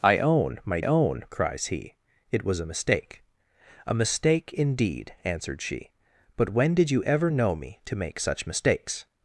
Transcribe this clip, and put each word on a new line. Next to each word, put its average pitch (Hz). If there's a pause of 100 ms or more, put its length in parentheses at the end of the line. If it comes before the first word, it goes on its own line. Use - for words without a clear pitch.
"I 101
own, 131
my 87
own," 113
cries -
he, - (380)
"it 110
was 92
a 82
mistake." - (640)
"A -
mistake, 156
indeed!" 123 (100)
answered 80
she; - (460)
"but 110
when 131
did 170
you 127
ever 156
know 117
me 67
to -
make 90
such -
mistakes?" - (180)